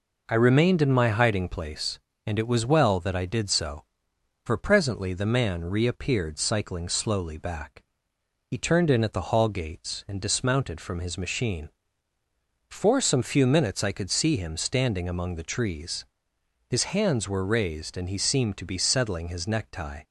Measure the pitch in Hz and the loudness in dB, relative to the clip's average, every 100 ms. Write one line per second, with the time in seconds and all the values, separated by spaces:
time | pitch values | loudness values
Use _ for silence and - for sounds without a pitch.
0 | _ _ - 113 123 131 175 185 139 127 | _ _ -2 4 6 6 6 4 4 4
1 | 120 104 120 101 90 - 78 78 - - | 4 4 2 2 -2 -6 -8 -8 -8 -10
2 | _ _ - 104 113 120 117 160 120 92 | _ _ -4 -2 0 0 4 4 4 2
3 | 92 90 92 113 101 - 76 73 _ _ | 0 -2 -2 -2 0 -2 -2 -8 _ _
4 | _ _ _ _ - 113 - 208 143 101 | _ _ _ _ -4 -2 4 4 4 -2
5 | 92 90 101 123 110 85 85 104 120 - | -4 -2 0 2 0 -2 -2 0 0 -2
6 | - 113 80 76 - 107 - 90 85 - | -2 0 -2 -4 -2 -2 -2 -6 -4 -4
7 | - 101 85 78 90 82 71 - _ _ | 0 -2 -2 -8 -8 -8 -12 -18 _ _
8 | _ _ _ _ _ 131 - 170 170 120 | _ _ _ _ _ -6 2 4 6 4
9 | 107 95 - 113 113 95 80 82 - - | 2 -2 0 2 2 0 -6 -10 -12 -12
10 | - 101 101 - 127 135 - 85 - 90 | -8 -6 -4 -2 0 0 -2 -8 -6 -6
11 | 87 87 90 - 120 85 76 _ _ _ | -6 -6 -6 -2 -2 -4 -10 _ _ _
12 | _ _ _ _ _ _ _ - 196 269 | _ _ _ _ _ _ _ 0 2 4
13 | - 131 - 143 127 156 110 - 101 - | 2 2 2 2 4 4 2 -2 -4 -4
14 | 95 - 156 139 85 80 - 127 131 92 | -4 0 0 0 -4 -6 -2 0 0 0
15 | 87 87 90 85 82 - 113 78 85 - | -2 -4 -4 -6 -6 -2 -2 -4 -8 -10
16 | - _ _ _ _ _ _ 123 - 196 | -10 _ _ _ _ _ _ -2 0 0
17 | 214 123 101 98 95 117 92 78 78 92 | 2 0 0 -2 0 0 0 -4 -8 -8
18 | 90 98 - 139 117 - 87 92 - 131 | -6 -2 0 2 0 -4 -6 -2 0 0
19 | 113 85 82 90 85 110 - - 73 71 | 0 -4 -6 -6 -2 -4 -4 -10 -10 -10
20 | - | -16